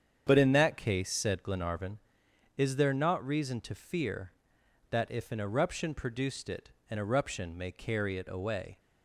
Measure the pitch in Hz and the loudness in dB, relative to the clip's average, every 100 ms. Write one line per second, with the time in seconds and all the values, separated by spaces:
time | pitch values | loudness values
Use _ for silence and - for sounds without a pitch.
0 | _ _ - 139 135 139 156 - - 95 | _ _ 6 8 8 6 4 2 0 0
1 | 95 - 110 95 - 92 87 85 92 107 | 0 -2 0 -2 -2 -2 -2 -2 -6 -10
2 | _ _ _ _ _ - 139 135 143 135 | _ _ _ _ _ -2 0 4 2 4
3 | 156 175 131 151 135 120 - 104 - 180 | 2 0 -2 -2 -2 -4 -6 -12 -6 -2
4 | 123 95 95 _ _ _ _ _ _ 117 | -2 -4 -10 _ _ _ _ _ _ -2
5 | 110 117 - 113 101 117 180 - 165 143 | 0 -4 -4 -4 -2 0 0 -2 -4 -4
6 | 127 117 135 - - 90 - _ _ 107 | -6 -2 -4 -4 -8 -10 -10 _ _ -6
7 | 101 131 - - 87 87 90 - - 110 | 0 0 0 -6 -8 -6 -8 -8 -4 -2
8 | 101 95 92 95 101 101 82 - _ _ | 0 -2 -6 -6 -4 -4 -6 -18 _ _